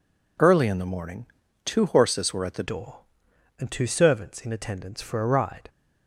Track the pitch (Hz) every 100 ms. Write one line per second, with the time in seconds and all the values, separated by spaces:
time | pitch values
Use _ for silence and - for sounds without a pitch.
0 | _ _ _ - 165 180 117 92 90 92
1 | 85 98 120 _ _ _ - - 208 143
2 | 117 - 92 98 92 - 92 95 - -
3 | _ _ _ _ _ _ 127 - 120 -
4 | 170 117 87 - 117 113 - 95 92 -
5 | - 117 113 135 113 - - _ _ _